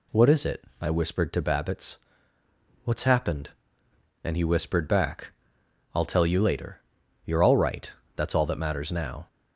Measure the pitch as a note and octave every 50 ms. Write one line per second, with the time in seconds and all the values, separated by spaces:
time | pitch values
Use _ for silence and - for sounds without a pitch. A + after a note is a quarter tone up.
0 | _ _ - A2 A#2 C3 D#3+ D3 - D2+ - - _ - _ _ - D#2+ E2 E2
1 | E2 - - - E2+ D2 - F2+ D2+ E2 D2 D2 D#2 - F#2+ - - - - _
2 | _ _ _ _ _ _ _ _ _ _ _ _ _ _ _ _ _ - A#2 -
3 | - C3 B2+ A#2+ - - D#2+ C#2+ C#2 - _ _ _ _ _ _ _ _ _ _
4 | _ _ _ _ - D#2+ D#2+ E2+ E2+ E2 E2+ E2 - - - E2+ D#2 - G#2 G2
5 | E2 C#2 - - - - _ _ _ _ _ _ _ _ _ _ _ _ - E2+
6 | E2 - - F#2 E2+ E2+ F2 F#2 G#2+ G2 D2 C#2 C#2+ - - - _ _ _ _
7 | _ _ _ _ _ - D#2+ E2 F2 A2+ C#3 A2+ E2 C#2+ - - - - - _
8 | _ _ _ - D2+ - - E2+ D2+ D2 D#2 - D#2+ D#2 D2 C#2+ D2 - F2+ E2+
9 | D#2 C2 - - E2+ _ _ _ _ _ _